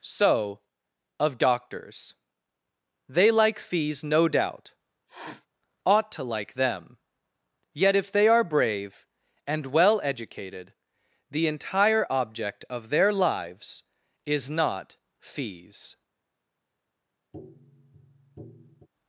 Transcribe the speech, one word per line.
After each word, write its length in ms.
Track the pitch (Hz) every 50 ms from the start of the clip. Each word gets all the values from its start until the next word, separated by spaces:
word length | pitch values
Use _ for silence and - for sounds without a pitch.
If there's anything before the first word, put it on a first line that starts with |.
So 600 | - - - - 208 185 143 117 107 101 101 _ _ _ _ _ _ _ _ _ _ _ _ -
of 180 | 151 156 131
doctors. 760 | 117 147 127 123 120 - _ - - - - 113 - - - - _ _ _ _ _ _ _ _ _ _ _ _ _ _ _ _ _ _
They 220 | - 131 165 196 226
like 300 | 226 220 220 220 220 -
fees 440 | - - 185 170 151 151 151 - -
no 240 | 147 151 156 165
doubt, 460 | 160 147 135 107 87 - - _ - _ _ _ _ _ _ _ _ - - - - 147 - _ _ _ _ _ _ _ _ _
ought 260 | 175 202 214 220 - -
to 100 | - 135
like 300 | 123 113 107 104 - -
them; 440 | 123 131 123 104 90 82 - 123 _ _ _ _ _ _ _ _ _ _ _ _ _ _ _
yet 240 | _ 143 180 196 190
if 140 | 196 185 -
they 180 | - 202 208
are 160 | 220 226 233 226
brave 640 | 160 151 147 127 113 107 101 101 101 - - _ _ _ _ _ _ _ _ _
and 220 | - 151 156 139
well 320 | 135 131 156 175 202 220 196
educated, 720 | 147 143 131 117 113 - - - 101 95 92 92 92 92 _ _ _ _ _ _ _ _ _ _ _ _
the 160 | 131 156 165
entire 580 | 156 151 147 - - - 190 202 220 220 220 214 -
object 560 | 131 131 127 113 110 117 107 104 - _ -
of 220 | _ 127 120 110 110
their 220 | 139 160 185 208
lives 720 | 208 196 185 156 113 95 87 87 90 104 - - - - _ _ _ _ _ _ _ _ _
is 240 | 147 151 143 - 131
not 480 | 151 160 156 127 101 95 78 _ - _ _ _ _ _
fees. 760 | - - - - 131 107 92 85 87 95 101 - - - - _ _ _ _ _ _ _ _ _ _ _ _ _ _ _ _ _ _ _ _ _ _ _ _ _ _ _ - - - - - _ - _ _ _ _ _ _ - _ _ _ _ _ _ _ - - - - - - - _ _ - _ _ _ _